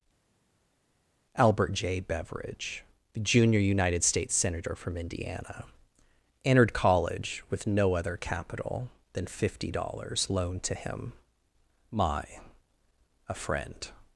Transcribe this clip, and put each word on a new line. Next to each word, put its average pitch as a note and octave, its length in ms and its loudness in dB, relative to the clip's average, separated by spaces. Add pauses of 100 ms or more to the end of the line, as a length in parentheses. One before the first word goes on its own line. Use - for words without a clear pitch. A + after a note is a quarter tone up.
(1400)
Albert G#2 360 4
J. F#2 280 -2
Beveridge, - 840 -8 (300)
the A2+ 60 -4
junior A2+ 400 6
United F#2+ 440 2
States - 300 0
Senator E2+ 400 -2
from - 220 -8
Indiana, F2 680 -8 (800)
entered B2+ 280 8
college F#2 760 2
with - 160 -4
no G2+ 300 4
other F2 200 -4
capital - 720 -6 (240)
than F2+ 140 -4
fifty - 440 -4
dollars - 580 -4
loaned F#2 340 0
to F#2+ 120 -4
him - 380 -8 (760)
my E2 340 0 (1040)
a G2 60 -6
friend. - 540 -6 (260)